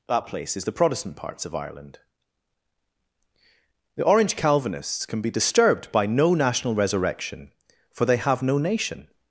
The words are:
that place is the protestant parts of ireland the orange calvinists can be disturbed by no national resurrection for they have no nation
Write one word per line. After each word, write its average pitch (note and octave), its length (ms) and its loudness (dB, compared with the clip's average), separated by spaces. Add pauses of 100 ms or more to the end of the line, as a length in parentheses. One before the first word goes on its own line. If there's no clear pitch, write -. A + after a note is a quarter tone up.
that A#2 200 0
place D#2 300 -6
is F#2 80 -8
the A2 60 -2
protestant B2+ 440 0
parts - 300 -10
of D#2 100 -8
ireland D2 440 -10 (2000)
the C#3+ 80 -4
orange G3+ 320 4
calvinists B2+ 720 0
can A2+ 160 -4
be A2+ 80 -2
disturbed F3 640 2
by G#2 140 2
no C#3 280 2
national B2+ 420 0
resurrection F#2 760 -2 (400)
for - 140 0
they B2 120 4
have C3 240 0
no C3 160 0
nation D3 500 -4 (240)